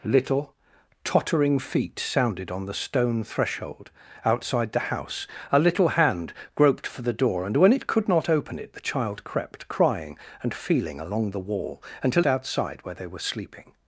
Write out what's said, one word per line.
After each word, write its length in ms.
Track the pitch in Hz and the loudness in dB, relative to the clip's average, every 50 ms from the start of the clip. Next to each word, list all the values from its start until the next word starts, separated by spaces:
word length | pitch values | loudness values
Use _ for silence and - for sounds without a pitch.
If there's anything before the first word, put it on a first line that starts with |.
| - | 0
Little, 520 | 107 117 135 131 - 135 139 151 - _ _ _ _ _ _ _ _ _ _ _ | 4 4 4 4 4 -2 -2 -2 -6 _ _ _ _ _ _ _ _ _ _ _
tottering 560 | - - 160 - - - 151 143 143 143 131 | 2 2 2 2 4 2 2 4 4 2 0
feet 400 | - - - 156 104 85 _ - | 0 -2 -2 -2 -2 -2 _ -8
sounded 500 | - - - 139 127 117 - 113 - - | -8 -2 2 2 2 2 0 -4 -6 -6
on 160 | 92 95 98 | -6 -6 -4
the 80 | 98 101 | -6 -6
stone 500 | - - - - 131 123 120 117 113 107 | -8 -8 -2 0 0 2 2 0 -2 -4
threshold 680 | - - - 123 - - - - 76 - - - - _ - - - - - - | -4 -2 -2 -2 -2 -2 -6 -8 -10 -10 -14 -18 -20 _ -20 -20 -20 -20 -2 2
outside 460 | 113 117 120 - - - 120 117 107 | 2 2 2 0 -2 0 0 0 0
the 180 | - 117 - - | -2 -2 -2 0
house, 380 | 127 82 69 - - - - - - - - - | -4 -4 -4 -8 -10 -10 -10 -12 -14 -16 -4 2
a 80 | - 143 | 2 4
little 300 | 160 175 170 - 185 151 | 4 4 4 4 2 2
hand 440 | - 165 160 135 101 87 82 - - - - - _ | 4 4 4 4 4 0 -4 -6 -10 -14 -20 -12 _
groped 320 | - 147 143 131 - - | 6 6 6 6 2 -6
for 160 | - - - 120 | -12 -10 -4 -4
the 100 | 120 113 | -4 0
door, 320 | - 131 117 92 87 92 | 2 2 2 2 0 -2
and 100 | 101 110 | 0 4
when 160 | 139 180 196 | 6 6 6
it 140 | 262 277 - | 6 4 0
could 220 | - - 226 214 | 0 0 0 2
not 200 | - 180 165 - | 4 2 2 4
open 300 | - 160 151 - - 87 | 2 0 0 0 -4 -8
it, 160 | 73 - - - | -8 -8 -10 -14
the 80 | - | -10
child 420 | - - - 139 120 107 104 - _ | -10 -4 -2 -2 -2 -2 -4 -6 _
crept 440 | - - 123 - - - - - | -4 -4 -4 -4 -4 -14 -18 -14
crying 500 | _ - - 185 147 110 87 78 76 73 - - - - - | _ 2 2 4 4 4 -2 -6 -8 -12 -14 -16 -20 -16 -6
and 140 | - 123 - | -6 -4 -4
feeling 440 | - - - 175 131 92 78 71 71 | -4 -2 0 0 0 0 -2 -6 -8
along 320 | 80 87 101 113 110 101 | -6 -2 -2 -2 -2 -2
the 80 | 95 101 | -4 -6
wall, 440 | 92 98 107 95 78 71 71 - - - - - | -4 -4 -4 -4 -4 -6 -8 -12 -16 -18 -12 -2
until 240 | - 131 123 170 175 | -2 0 2 2 2
outside 540 | 147 131 131 - - - - 110 76 - - _ | 2 0 -2 -4 -6 -4 -4 -4 -4 -8 -10 _
where 120 | 92 87 | -12 -10
they 120 | - 92 | -10 -10
were 120 | 85 90 85 | -10 -10 -8
sleeping. 540 | - - - 107 95 - - 98 - - _ _ _ | -8 -8 -6 -8 -10 -10 -14 -20 -20 -20 _ _ _